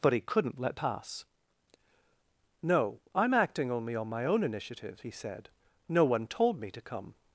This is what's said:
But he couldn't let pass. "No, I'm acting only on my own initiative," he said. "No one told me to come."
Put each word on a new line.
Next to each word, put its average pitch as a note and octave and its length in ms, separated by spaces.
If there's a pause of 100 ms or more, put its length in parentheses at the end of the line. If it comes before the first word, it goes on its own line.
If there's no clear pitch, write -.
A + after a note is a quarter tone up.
But C3+ 120
he A#2+ 60
couldn't C3+ 400
let C3 200
pass. - 500 (1400)
"No, D#3 340 (160)
I'm A#3 180
acting F3 380
only A#2 240
on A2 140
my A2+ 160
own G3+ 180
initiative," G#2+ 600
he A2+ 120
said. - 380 (400)
"No E3 160
one A2+ 220
told A3+ 340
me G2 100
to - 80
come." - 340 (200)